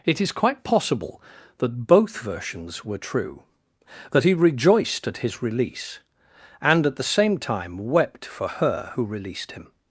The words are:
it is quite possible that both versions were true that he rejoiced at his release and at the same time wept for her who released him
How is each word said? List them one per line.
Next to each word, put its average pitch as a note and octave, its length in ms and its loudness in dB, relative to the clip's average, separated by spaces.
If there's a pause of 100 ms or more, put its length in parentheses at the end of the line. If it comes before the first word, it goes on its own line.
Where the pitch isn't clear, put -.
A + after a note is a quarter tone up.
it D#3+ 160 2
is F#3+ 120 0
quite - 320 0
possible - 580 -2 (380)
that A#2+ 260 -2
both - 360 6
versions F2 640 -10
were G#2 140 -6
true D2+ 460 -6 (680)
that C#3 120 4
he F#3+ 100 4
rejoiced E3+ 760 4
at - 100 -6
his - 260 -6
release - 560 -4 (600)
and D3+ 280 4
at C3+ 80 0
the - 80 -8
same G#3 340 2
time F2+ 400 -6
wept B2 480 0
for - 220 -8
her - 480 -2
who B2 100 -2
released G2+ 460 -10
him - 200 -18 (180)